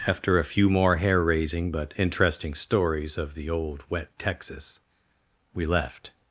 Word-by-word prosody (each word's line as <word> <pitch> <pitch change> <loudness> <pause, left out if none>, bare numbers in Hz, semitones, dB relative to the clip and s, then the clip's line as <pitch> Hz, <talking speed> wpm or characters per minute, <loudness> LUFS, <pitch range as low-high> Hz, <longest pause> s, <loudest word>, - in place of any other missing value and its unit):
After 90 -2 +3
a - - +2
few 100 +7 +3
more 95 -1 +5
hair 95 +1 +3
raising 85 +1 0
but 75 -2 -5
interesting 85 -5 +1
stories 80 -2 -1
of 75 -1 -6
the 80 0 -8
old 80 -4 -4
wet - - -5
Texas, - - -6 0.7
we 85 - -3
left. 80 -6 -2
80 Hz, 150 wpm, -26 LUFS, 75-90 Hz, 0.7 s, more